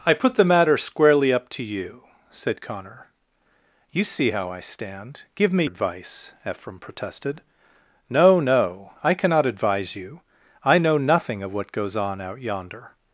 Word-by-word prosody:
"I - - +5
put 260 -1 +1
the 205 - +6
matter 170 -3 +5
squarely 145 -3 +4
up 125 0 -1
to 130 - -5
you," 100 -5 -9 0.3
said - - -4
Connor. - - -13 0.8
"You - - 0
see - - +1
how 95 -4 -4
I 90 0 -10
stand. 100 +7 -10
Give 205 -2 +2
me 175 -3 +2
advice!" 90 - -5
Ephraim - - -10
protested. 140 +2 -8 0.7
"No, 175 +6 +7
no! 100 -8 0
I 185 - +4
cannot 165 -6 +2
advise 100 -5 -2
you. 95 -1 -14 0.4
I - - +6
know 160 -2 +3
nothing 135 -7 +1
of 100 0 -9
what 100 -1 -6
goes 105 0 -5
on 100 -2 -4
out 95 +7 -11
yonder. 95 -6 -9
120 Hz, 160 wpm, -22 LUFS, 100-155 Hz, 0.8 s, No